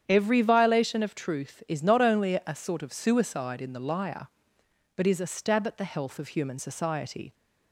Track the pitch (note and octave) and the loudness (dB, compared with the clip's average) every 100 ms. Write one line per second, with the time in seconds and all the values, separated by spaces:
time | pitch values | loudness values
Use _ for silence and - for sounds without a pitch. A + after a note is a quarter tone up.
0 | - G3 G#3 B3 A3 A#3 A#3 A3+ A3+ A3+ | 4 2 4 2 6 6 6 4 2 -2
1 | G#3 - - D3+ C#3 - - D#3 E3 A#3+ | -4 -6 -6 -4 -6 -14 -6 0 4 6
2 | A#3+ G#3+ F#3+ F#3 - D3 - E3 C#3+ - | 6 4 0 -2 -4 -8 -6 -6 -6 -2
3 | A3+ A#3+ A3 C#3+ B2+ B2 C3 B2+ C3+ E3+ | 2 2 0 -4 -6 -8 -8 -6 -4 -4
4 | F#3+ - C#3 _ _ _ _ _ _ - | -4 -8 -14 _ _ _ _ _ _ 0
5 | F#3 F#3 F3+ - - G#3+ A3 - F#3+ - | 2 2 -2 -4 0 0 0 -6 -8 -6
6 | C3+ - D3 E3 C3+ C3 - - E3 D3+ | -6 -8 -6 -4 -4 -6 -10 -6 -4 -4
7 | C3 - - _ _ _ _ | -6 -12 -14 _ _ _ _